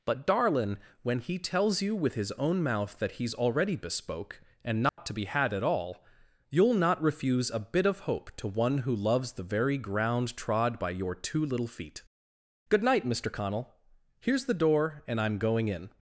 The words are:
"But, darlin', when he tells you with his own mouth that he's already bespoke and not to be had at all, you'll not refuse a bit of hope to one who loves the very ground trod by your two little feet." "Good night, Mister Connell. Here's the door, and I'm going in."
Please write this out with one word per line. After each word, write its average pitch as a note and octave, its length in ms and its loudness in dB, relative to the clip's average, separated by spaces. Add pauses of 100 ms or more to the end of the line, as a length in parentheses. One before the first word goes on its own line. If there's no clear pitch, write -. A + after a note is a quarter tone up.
"But, B2 220 -2
darlin', D#3 540 2 (240)
when B2 160 2
he E3+ 180 -4
tells F#3 440 2
you G3+ 140 0
with D3+ 200 0
his G#2 180 -2
own E3 300 0
mouth G#2+ 360 0
that G2+ 140 -2
he's A#2 220 -4
already B2+ 400 0
bespoke - 680 -8 (220)
and A2+ 180 0
not - 240 -2
to - 80 -8
be G#2 120 -4
had C3 280 -2
at G2 100 -2
all, F#2+ 400 -2 (460)
you'll G3 240 4
not F3+ 280 2
refuse C3 500 0
a A2+ 80 -2
bit F3 260 0
of G3 160 0
hope - 360 -6
to - 100 -6
one A#2 320 0
who B2 160 0
loves A#2 380 0
the F#2+ 100 -8
very A2+ 340 0
ground A2+ 580 0
trod A2+ 440 0
by F2+ 100 -2
your F#2 240 -2
two D#3 320 -2
little A#2+ 220 -2
feet." - 340 -12 (680)
"Good G3+ 140 6
night, B3 220 4
Mister A#2+ 240 -2
Connell. G#2 460 -4 (440)
Here's C4 260 -2
the A#3+ 100 0
door, D#3 500 2
and A2+ 160 -2
I'm G#2+ 160 0
going A2+ 300 2
in." F#2 240 -6 (200)